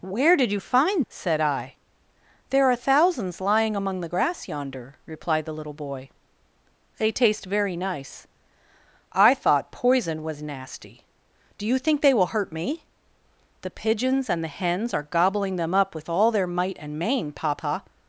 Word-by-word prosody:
"Where 255 - +4
did 255 - +2
you 205 - 0
find?" 285 - +2
said 160 -4 -2
I. 135 -3 -1 0.7
"There 270 -1 +4
are 250 - +4
thousands 270 - +2
lying 215 +2 +2
among 195 -2 -2
the 170 - -5
grass 185 - -2
yonder," 135 -2 -8
replied 155 0 -2
the 155 - -7
little 155 -1 -8
boy. 140 -3 -8 0.9
"They 220 0 +1
taste 220 -4 +2
very 200 -1 -1
nice. 175 -7 -6 0.9
I 215 +6 +7
thought 145 - +1
poison 245 -12 +1
was 155 -1 -6
nasty. 140 -3 -10 0.6
Do 205 - -6
you 255 +4 +2
think 300 +2 +1
they 280 -2 +6
will 185 -6 +3
hurt 205 -7 -3
me? 280 - -4 0.7
The - - -7
pigeons 255 +3 0
and 165 -1 0
the 160 - -3
hens 180 +8 -2
are 150 0 -3
gobbling 190 +2 +1
them 170 +1 -2
up 195 -1 +2
with 160 0 -10
all 205 +7 +3
their 195 -4 +1
might 180 +2 -2
and 150 0 -8
main, 220 - -1
papa!" 150 0 -3
190 Hz, 165 wpm, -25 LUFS, 155-235 Hz, 0.9 s, I